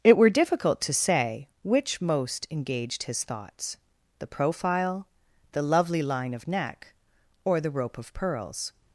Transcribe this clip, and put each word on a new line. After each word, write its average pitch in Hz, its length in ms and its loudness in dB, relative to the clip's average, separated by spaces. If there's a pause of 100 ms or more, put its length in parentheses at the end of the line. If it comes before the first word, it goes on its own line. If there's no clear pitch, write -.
It 226 140 10
were 226 140 8
difficult 240 500 2
to - 120 -4
say 131 540 0 (160)
which 254 380 0
most 151 480 -2
engaged 127 540 -6
his - 200 -6
thoughts: - 540 -10 (420)
the - 80 -10
profile; 185 800 -2 (460)
the 147 100 -2
lovely 165 400 2
line 127 300 -4
of 120 160 -10
neck; 170 460 -6 (500)
or 175 160 2
the 156 100 -4
rope 131 280 -6
of 120 160 -14
pearls. 123 580 -6 (220)